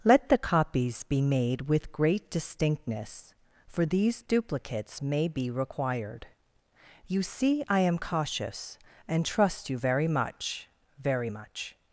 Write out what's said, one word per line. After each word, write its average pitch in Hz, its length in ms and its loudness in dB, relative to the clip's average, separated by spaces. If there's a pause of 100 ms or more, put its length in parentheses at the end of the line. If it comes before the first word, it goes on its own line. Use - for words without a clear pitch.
Let 240 260 6
the 165 100 6
copies 135 640 0
be 139 180 0
made 131 480 0
with 151 220 2
great 165 400 0
distinctness, - 1040 -4 (340)
for 170 160 0
these 196 380 2
duplicates 139 800 -4
may 147 260 0
be 131 240 -4
required. 123 760 -4 (800)
You 190 140 0
see 277 460 0
I 196 140 4
am 175 180 4
cautious, - 800 -4 (320)
and 165 160 0
trust - 440 2
you 131 80 -2
very 131 320 2
much, - 600 -4 (300)
very 127 320 -2
much." - 480 -12 (160)